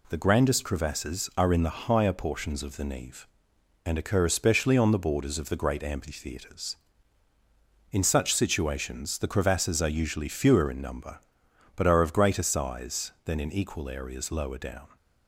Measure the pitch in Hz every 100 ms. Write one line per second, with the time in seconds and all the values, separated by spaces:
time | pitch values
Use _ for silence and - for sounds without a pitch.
0 | _ 82 90 110 131 127 - 87 80 73
1 | 76 90 - - 90 85 82 - - 113
2 | 104 90 80 73 82 71 71 - 71 65
3 | 64 - - _ _ _ _ _ - 80
4 | - 98 85 - 113 110 131 131 110 107
5 | 85 71 69 73 76 80 76 71 73 73
6 | 76 - - 62 - - - - _ _
7 | _ _ _ _ _ _ _ _ _ 101
8 | 92 147 - - 120 - 78 71 - 62
9 | - - 101 104 92 90 - 80 80 78
10 | 78 78 73 - - 117 73 65 65 62
11 | - - _ _ _ _ _ - 90 85
12 | 80 104 101 - - - 65 62 62 -
13 | - _ - 78 73 95 92 - 69 65
14 | 65 65 - 78 69 64 67 - - _
15 | _ _